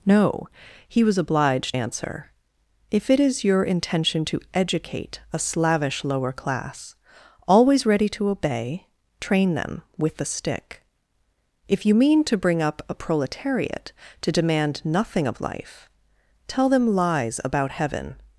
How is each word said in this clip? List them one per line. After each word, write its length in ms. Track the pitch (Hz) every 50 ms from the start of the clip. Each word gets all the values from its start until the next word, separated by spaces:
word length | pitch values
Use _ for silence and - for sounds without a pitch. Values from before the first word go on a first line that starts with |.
| _
"No," 420 | 196 202 214 202 143 - - - - _ - - - - - _
he 160 | _ - 233 233
was 160 | 214 196 185
obliged 560 | 160 - 156 151 147 139 131 131 - -
answer. 600 | - 127 117 113 - - - - - - 147 _ _ _ _ _ _ _ _ _ _ _ _ _
"If 200 | - 208 - -
it 100 | 262 269
is 240 | 285 269 254 - -
your 180 | 196 190 190
intention 640 | 196 - 185 170 - - - 170 160 - - 160 156
to 140 | - - - - _ -
educate 680 | 185 190 175 185 160 - - - 113 - - - - - -
a 80 | - 160
slavish 640 | - - - 170 165 160 165 156 147 135 - -
lower 300 | - 143 139 135 131 127
class, 640 | 131 - - 143 131 120 - 131 - - - - - _ _ _ - - - - _ _ _
always 380 | - 185 214 247 269 277 262 -
ready 240 | 220 208 202 214 208
to 220 | - - 208 202
obey, 560 | 202 - - 151 123 117 113 123 151 190 _ _ _ _ _ _ _ _
train 320 | - - 202 190 190 185
them 300 | 165 131 - - - - - _ _ -
with 180 | 156 160 -
the 80 | - 143
stick, 580 | - - - - 160 120 - _ _ - _ _ _ _ _ _ _ _ _ _ _ _ _ _ _ _ _ _ -
if 160 | 196 - -
you 100 | 208 208
mean 300 | 220 262 294 311 311 302
to 160 | - 240 185
bring 220 | - 180 170 165
up 200 | 156 151 - - - -
a 60 | -
proletariat 1000 | _ - - 165 151 156 - - - - 277 269 220 143 - - - _ - _ _ - - - _
to 100 | - 190
demand 500 | 156 180 165 165 160 156 151 147 143 - -
nothing 400 | 156 156 185 226 - - 185 151
of 140 | 120 101 -
life, 500 | - - - - - - - - - _ _ _ _ _ _ _ _ _ _ _ _
tell 240 | - - 262 262 269
them 240 | 269 262 247 226 202
lies 440 | 185 175 175 165 147 120 113 113 - -
about 260 | 131 156 143 139 135
heaven. 460 | - - 156 143 - - 67 151 131 - - - _